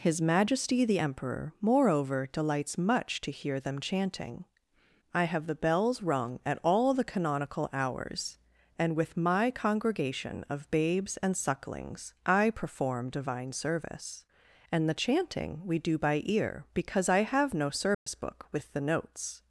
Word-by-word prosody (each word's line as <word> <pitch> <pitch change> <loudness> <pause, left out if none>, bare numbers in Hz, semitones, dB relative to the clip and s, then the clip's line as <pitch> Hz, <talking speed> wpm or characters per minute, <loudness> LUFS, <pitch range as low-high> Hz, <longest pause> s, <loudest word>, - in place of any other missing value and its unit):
His 170 -2 +3
Majesty 230 - +4
the 215 -6 +4
Emperor 145 -1 -3
moreover 150 - +4
delights 150 0 -1
much 230 +8 +1
to - - -5
hear 140 -1 -4
them 135 +1 -5
chanting. 180 0 -3 0.7
I 175 0 +4
have 165 -2 -2
the 155 -2 -5
bells 205 +10 +3
rung 130 - -1
at 145 0 -1
all 225 +11 +5
the 255 - +2
canonical 150 - -2
hours, 135 -1 -3 0.4
and 165 -1 +2
with 165 +2 -1
my 180 +7 +3
congregation 215 - -1
of 145 +1 -7
babes 170 +5 +1
and 190 -2 0
sucklings, 70 - -4
I 200 +5 +6
perform 130 - -3
divine 130 -2 -5
service, 155 +5 -5 0.5
and 160 -1 +2
the 160 - +1
chanting 255 - 0
we 165 -3 +1
do 160 0 0
by 150 -1 +2
ear 195 -6 0
because 185 +1 0
I 185 +1 +6
have 275 +5 +2
no 145 -4 +1
service 195 +8 -1
book - - -10
with 150 -3 -6
the 145 - -2
notes. 155 +3 -2
165 Hz, 150 wpm, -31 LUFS, 145-195 Hz, 0.7 s, I